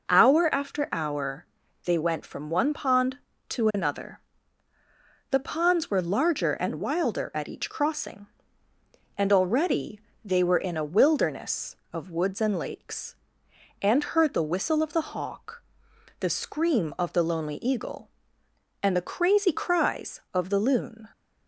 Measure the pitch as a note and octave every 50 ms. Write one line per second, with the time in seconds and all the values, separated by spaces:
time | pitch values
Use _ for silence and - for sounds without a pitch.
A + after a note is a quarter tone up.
0 | _ - F3+ F3+ G#3 B3+ C#4+ D#4+ F4 D#4+ - C#4 C#4+ - - D4+ C#4+ - - E3+
1 | D#3 D3+ D3 D3 C#3 C#3 C3+ - - _ _ _ _ _ _ _ _ F3 F3 E3
2 | D3+ E3+ E3 - - - - C#3+ D3+ D3+ - F3 A3+ D4 C#4+ - - C4+ B3+ B3+
3 | B3+ C4 C4 - _ _ _ _ _ _ - - A3 G#3+ - G3+ F3+ D3 C3+ -
4 | - - - - _ _ _ _ _ _ _ _ _ _ _ _ _ _ _ _
5 | _ _ _ _ _ _ - C4+ C4+ - - D#4+ E4+ F4 F4+ E4+ D#4 - - F#3+
6 | F3 E3+ F#3+ A#3 D4+ F4 D#4 - F#3 D3+ - - F3 F3+ D#3+ D3 F3+ A#3+ D4 F4+
7 | E4 A#3+ E3+ D#3+ C3 - - D#3 D3 - - - - - - - D4 D#4 D4+ -
8 | - - - - G3+ _ _ _ _ _ _ _ _ _ _ _ _ _ - _
9 | _ _ _ - G3+ G3 G3+ F#3+ F#3 F3 G#3 C4+ E4+ F4+ C#4 C#3+ C3 - G#3+ -
10 | _ _ _ _ _ G3 F#3 F3+ F3+ F3 F3+ - - F3 E3+ D#3+ D#3 D3 E3 G3+
11 | C4 D#4 D#4+ C4 - D#3 C3+ - - - - - - - - _ _ _ - E3
12 | D#3 F#3 E3 E3 F3+ G3 F#3+ - A3 G#3+ G#3 E3+ - E3+ - _ _ - - -
13 | - - - _ _ _ _ _ _ _ _ - - _ _ _ - G3+ A#3 C#4+
14 | - - - D#4+ D#4+ D4 - F3+ D#3 D3+ E3 F#3+ - - D#4 D4+ D#4 D4+ - E4
15 | - - - E3+ C#3+ C3 - - _ - - - _ _ _ _ _ _ _ -
16 | _ - _ _ - F3 - - - - - D4 D#4+ E4+ E4 G#3+ E3+ D3+ D3 -
17 | F3 E3 - F3 E3 E3 E3 D#3+ D#3 D3+ D3 - - B3+ C4+ A#3 - - - -
18 | - _ _ _ _ _ _ _ _ _ _ _ _ _ _ _ - G3 F#3 F3+
19 | - - - - E4+ F#4 G4+ G#4 - F4+ D4 - - - F4 F4 C#4+ C#3+ A2+ -
20 | - - - - _ _ - F#3 F3+ F#3 G3+ G3+ G#3 C4 C#4 G#3+ D3+ - - -
21 | G#3+ - - _ _ _ _ _ _